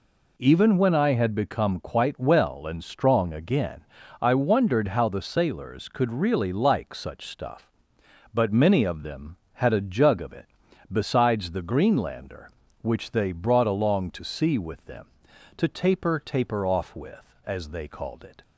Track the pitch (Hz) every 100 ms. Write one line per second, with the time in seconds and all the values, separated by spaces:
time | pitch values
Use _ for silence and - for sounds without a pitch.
0 | _ _ _ _ 127 165 220 185 190 160
1 | 147 120 113 104 104 - 107 90 - 117
2 | 131 147 127 165 80 67 78 85 - -
3 | 131 123 90 80 80 143 95 - _ -
4 | - - 120 131 143 240 220 120 104 113
5 | 113 95 - - 170 85 65 65 - -
6 | 123 117 208 202 95 95 135 107 - -
7 | - 69 - - 64 - _ _ _ _
8 | _ _ _ 117 113 110 160 190 95 80
9 | 73 69 73 85 _ - 123 107 98 95
10 | 147 101 73 - - _ _ _ _ 101
11 | - 123 120 113 90 90 85 127 208 170
12 | 82 64 67 - - _ _ _ 110 113
13 | - 113 98 85 101 123 117 98 107 98
14 | 90 - 87 - 160 131 80 73 - 60
15 | - _ _ - - - 165 - 185 190
16 | 170 156 - 135 123 104 95 92 85 82
17 | 69 - _ _ - 95 78 82 73 -
18 | 67 60 - - _